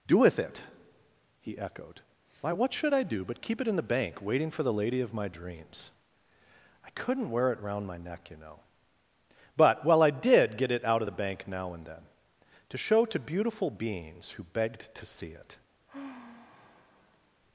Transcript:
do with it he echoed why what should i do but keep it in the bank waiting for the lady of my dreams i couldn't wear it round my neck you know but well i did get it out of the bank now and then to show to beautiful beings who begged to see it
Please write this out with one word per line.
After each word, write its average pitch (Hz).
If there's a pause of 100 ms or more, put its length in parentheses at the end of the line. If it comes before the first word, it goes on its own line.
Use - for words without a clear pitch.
do 165
with 226
it - (720)
he -
echoed 92 (400)
why 160
what 226
should 294
i 269
do 117
but 95
keep 220
it 240
in 110
the 92
bank 113
waiting 131
for 156
the 127
lady 110
of 117
my 104
dreams 85 (920)
i -
couldn't 247
wear 123
it 113
round 101
my 90
neck 87
you 78
know 78 (960)
but 139
well 160
i 151
did 135
get 123
it 120
out 113
of 104
the 101
bank 98
now 92
and 82
then 80 (600)
to -
show 226
to 226
beautiful 175
beings 90
who 90
begged 113
to -
see -
it - (2000)